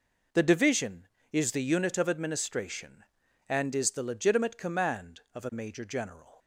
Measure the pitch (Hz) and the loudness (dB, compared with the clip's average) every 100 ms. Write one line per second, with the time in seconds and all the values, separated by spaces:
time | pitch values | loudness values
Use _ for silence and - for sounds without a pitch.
0 | _ _ _ 170 156 170 294 262 113 87 | _ _ _ 2 6 6 6 4 -2 -8
1 | - _ _ 151 135 143 131 170 185 180 | -20 _ _ 0 0 0 0 2 2 0
2 | 175 160 160 151 - 127 92 - 69 67 | 0 0 -2 -4 -4 -6 -6 -12 -14 -20
3 | _ _ _ _ _ 135 139 135 123 - | _ _ _ _ _ -2 0 0 -2 -2
4 | 123 113 196 220 226 - 180 175 175 110 | -6 0 2 2 0 -4 -4 0 0 -2
5 | 87 85 _ 120 127 117 110 104 110 135 | -8 -20 _ -10 -8 -6 -8 -10 -6 -6
6 | 104 85 80 - | -6 -12 -20 -20